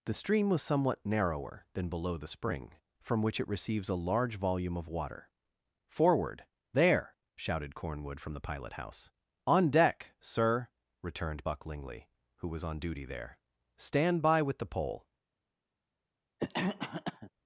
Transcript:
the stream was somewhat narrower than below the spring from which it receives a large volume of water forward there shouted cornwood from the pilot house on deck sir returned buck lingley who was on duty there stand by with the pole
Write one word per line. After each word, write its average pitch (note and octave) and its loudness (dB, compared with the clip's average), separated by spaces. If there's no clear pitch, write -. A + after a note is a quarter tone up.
the A2+ 0
stream G#3 2
was F3 4
somewhat C#3 2
narrower F2 0
than F2+ -2
below E2+ -2
the D2+ -8
spring D2 -6
from A2+ 0
which A2 0
it - -2
receives G#2 -2
a F2 -2
large A#2 0
volume F#2 0
of E2+ -4
water D#2+ -6
forward G#2+ 2
there D3+ 4
shouted D2+ -4
cornwood D2 -6
from D2+ -8
the D2 -8
pilot C2+ -8
house - -12
on E3 6
deck D3+ 4
sir A#2 2
returned D#2+ -4
buck D2+ -4
lingley C#2 -10
who F2+ -8
was D#2+ -4
on D#2 -4
duty D2 -4
there B1+ -10
stand E3+ 0
by D#3 4
with C#3 -2
the - -6
pole C2 -4